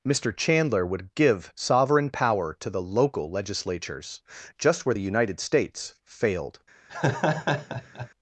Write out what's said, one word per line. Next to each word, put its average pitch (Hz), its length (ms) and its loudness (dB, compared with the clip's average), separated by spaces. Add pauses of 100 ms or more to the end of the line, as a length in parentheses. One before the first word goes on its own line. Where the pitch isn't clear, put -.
Mister 131 280 0
Chandler 151 520 2
would 92 300 -4
give 120 400 2
sovereign 139 560 2
power 101 460 0
to - 160 -10
the 98 100 -2
local 95 480 0
legislatures, 92 920 -6 (360)
just 165 260 2
where 123 120 2
the 104 80 0
United 98 400 0
States - 540 -2 (100)
failed. 90 560 -4 (1600)